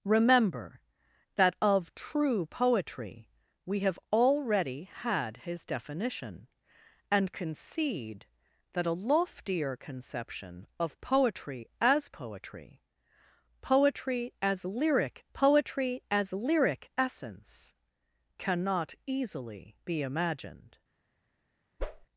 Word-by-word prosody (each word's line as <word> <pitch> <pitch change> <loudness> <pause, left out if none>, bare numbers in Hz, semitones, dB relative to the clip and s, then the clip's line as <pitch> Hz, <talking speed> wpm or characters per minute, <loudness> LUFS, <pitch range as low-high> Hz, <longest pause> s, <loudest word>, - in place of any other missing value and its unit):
Remember, 225 0 +4 0.5
that 185 -2 +6
of 195 -4 +3
true 270 - 0
poetry 150 - -1 0.4
we 195 +2 -2
have 195 -3 +1
already 215 - +3
had 190 - -3
his 175 -1 -7
definition; 155 - -5 0.6
and 195 -2 +3
concede, 160 - -4 0.5
that 175 -1 -1
a 165 - +2
loftier 190 - 0
conception 115 -9 -9
of 165 -4 -3
poetry 215 - +1
as 275 +5 +5
poetry, - - -12 0.8
poetry 265 -2 +2
as 195 -1 +1
lyric 255 +12 +1
poetry 275 -2 +3
as 205 -2 +1
lyric 270 +9 +1
essence, 120 - -4 0.6
cannot 180 -2 -1
easily 135 - -6
be 165 -4 -2
imagined. 155 +2 -4
195 Hz, 85 wpm, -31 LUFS, 150-250 Hz, 0.8 s, that